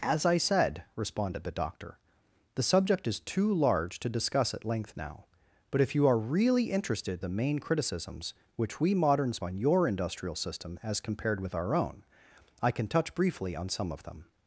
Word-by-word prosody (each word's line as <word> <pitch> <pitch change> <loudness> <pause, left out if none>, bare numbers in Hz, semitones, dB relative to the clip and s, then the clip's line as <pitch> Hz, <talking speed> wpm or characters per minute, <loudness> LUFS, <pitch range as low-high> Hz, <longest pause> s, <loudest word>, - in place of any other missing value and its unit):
"As 155 +1 +1
I 175 0 +6
said," 190 +2 +3
responded - - -4
the - - -5
doctor, - - -7 0.6
"the - - 0
subject 190 - +4
is 105 -2 -1
too 205 +2 +1
large 90 - +2
to 120 - -3
discuss 120 +2 +1
at - - -9
length 110 -1 -4
now, - - -10 0.4
but 135 - 0
if 140 - +3
you 145 -1 +5
are 125 -3 +6
really 220 - +3
interested 110 - -2
the 95 - -6
main 130 +10 0
criticisms 145 - -3 0.2
which 115 -3 -3
we 175 +6 +3
moderns 140 - +3
on 90 +1 -5
your 155 - +4
industrial 90 -4 -3
system 85 0 -6
as 110 -1 -2
compared 105 -1 -2
with 95 -1 -6
our 85 +1 -1
own, - - -1 0.6
I 120 - +4
can 115 -2 -3
touch 165 +4 0
briefly 170 - -1
on 90 +2 -6
some 90 -2 -2
of 70 - -9
them. - - -15
120 Hz, 185 wpm, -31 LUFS, 95-165 Hz, 0.6 s, I